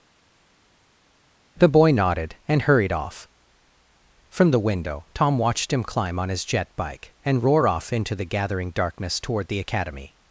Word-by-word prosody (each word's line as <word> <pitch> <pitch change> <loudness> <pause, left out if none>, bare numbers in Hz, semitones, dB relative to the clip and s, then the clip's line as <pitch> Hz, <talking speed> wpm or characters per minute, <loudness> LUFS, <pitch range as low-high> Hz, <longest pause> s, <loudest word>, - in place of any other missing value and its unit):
The 175 - +8
boy 155 +1 +7
nodded 90 - 0
and 150 -1 +2
hurried 120 -11 +4
off. 80 - -7 1.0
From 180 -3 +4
the 125 - +4
window, 90 -8 -4
Tom 145 -3 +2
watched 115 +5 0
him 130 -5 +1
climb 90 -3 -4
on 95 +1 -3
his 90 -2 -3
jet - - -2
bike - - -9
and 135 -4 +1
roar 150 +4 +5
off - - -2
into 110 -3 -2
the 100 -1 -6
gathering 100 -1 -4
darkness 85 - -3
toward - - -4
the 100 - -4
Academy. 80 - -6
105 Hz, 155 wpm, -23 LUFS, 90-135 Hz, 1.0 s, The